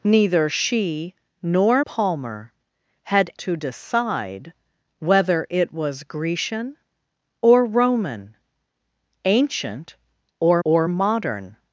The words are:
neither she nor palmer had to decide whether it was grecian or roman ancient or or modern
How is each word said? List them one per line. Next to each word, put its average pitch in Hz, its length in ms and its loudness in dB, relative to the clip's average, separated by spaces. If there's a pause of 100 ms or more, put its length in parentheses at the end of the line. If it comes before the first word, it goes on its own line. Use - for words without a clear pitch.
neither 190 460 4
she 170 640 -4 (280)
nor 196 420 2
palmer 131 680 -4 (520)
had 196 360 2
to 175 180 -4
decide 143 1000 -6 (440)
whether 175 520 2
it 180 220 0
was 143 320 -6
grecian 175 720 -6 (680)
or 240 240 6
roman 208 720 0 (880)
ancient 185 720 -2 (440)
or 170 240 4
or 160 260 2
modern 175 680 -2 (160)